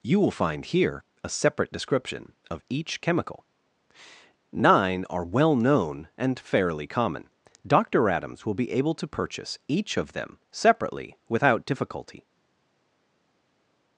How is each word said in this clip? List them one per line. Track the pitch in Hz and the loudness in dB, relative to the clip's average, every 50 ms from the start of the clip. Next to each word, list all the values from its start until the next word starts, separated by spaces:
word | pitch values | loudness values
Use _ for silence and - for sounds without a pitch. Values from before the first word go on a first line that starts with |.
| - | 2
"'You | 110 170 208 | 2 4 4
will | 185 117 | 4 2
find | - - 98 82 76 73 67 | 2 2 0 0 0 -4 -6
here | - - 180 175 87 71 67 - _ _ _ - | -2 0 2 2 2 0 -6 -14 _ _ _ -10
a | - | -8
separate | - - - 139 - - - - | -6 0 0 0 2 0 -4 -4
description | - - - - 139 127 - - - 60 - - _ _ _ - | -4 -10 -4 -2 -2 -2 -2 -6 -12 -10 -12 -16 _ _ _ -10
of | 85 80 _ _ | -10 -10 _ _
each | 123 147 160 - - - | -6 -6 -6 -8 -10 -4
chemical. | - 165 170 151 - - - - _ _ _ _ _ _ _ _ _ _ _ - - - - - - _ _ _ _ _ | -2 0 0 0 -2 -4 -12 -16 _ _ _ _ _ _ _ _ _ _ _ -20 -20 -20 -20 -20 -20 _ _ _ _ _
Nine | - 87 117 165 185 139 98 92 92 92 92 - | -4 2 4 6 6 6 4 2 0 -2 -4 -4
are | - 90 87 | -4 -4 -4
well | 87 90 127 156 160 151 | 0 2 4 4 4 4
known | 120 113 131 147 123 87 78 71 71 80 - _ | 4 4 4 4 4 2 0 -4 -8 -12 -16 _
and | - 120 131 127 - | -4 -2 -2 -2 -4
fairly | - - - 110 95 87 82 76 76 | -4 0 2 2 2 2 0 -4 -6
common. | - - 127 117 98 73 58 50 _ _ _ _ _ _ - _ | -4 -2 -2 0 0 -2 -6 -10 _ _ _ _ _ _ -20 _
Doctor | 98 139 156 233 _ - 160 117 98 | 2 2 2 2 _ 0 2 2 2
Adams | 87 78 71 64 60 - - | 2 0 -2 -6 -14 -8 -6
will | 110 101 | -6 -4
be | 92 123 - | -4 -4 -2
able | 87 123 135 156 160 | 0 0 0 0 -2
to | - - | -4 -8
purchase | 156 - - 92 - - - 92 - - - _ | -8 -6 -6 -6 -6 -8 -12 -12 -12 -14 -14 _
each | - 135 196 214 - - | -4 -2 -2 -2 -2 -4
of | - 80 - - | -4 -4 -4 -8
them | - - - - _ _ _ | -10 -10 -10 -14 _ _ _
separately | - - - 220 220 _ 107 - - 69 64 - - _ _ | -10 2 4 4 4 _ -2 -6 -6 -10 -12 -12 -16 _ _
without | _ 117 113 143 139 117 95 - | _ 0 2 4 4 4 2 0
difficulty. | - 139 - - - - 73 - - - - _ _ _ _ _ _ _ _ _ _ _ _ _ _ _ _ _ _ _ _ _ _ _ _ _ _ _ _ _ _ _ _ _ _ _ | -6 -4 -4 -4 -6 -6 -12 -12 -12 -20 -20 _ _ _ _ _ _ _ _ _ _ _ _ _ _ _ _ _ _ _ _ _ _ _ _ _ _ _ _ _ _ _ _ _ _ _